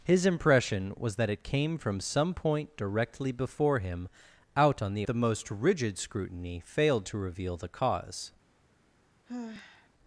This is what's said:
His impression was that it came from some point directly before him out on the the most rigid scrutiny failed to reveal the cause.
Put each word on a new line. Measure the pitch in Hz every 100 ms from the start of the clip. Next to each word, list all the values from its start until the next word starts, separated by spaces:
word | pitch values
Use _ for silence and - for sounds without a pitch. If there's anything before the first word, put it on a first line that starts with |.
His | - 180
impression | 185 170 151 131 - 101 95 -
was | 117
that | 98 110
it | 107
came | - 139 151 165
from | - 98
some | - 143 165
point | 180 160 151 147
directly | - 101 104 120 - 135
before | 123 127 - 147 135
him | 95 87 90 - - - _ -
out | 147 -
on | 101
the | 101 101
the |
most | 117 117 110 -
rigid | 101 143 180 113 95
scrutiny | - 107 92 90 87 87
failed | - - 151 120
to | 92 107
reveal | 95 87 90 85
the | -
cause. | - 127 90 - - - _ _ _ _ _ _ _ _ _ _ 247 226 214 - - _ _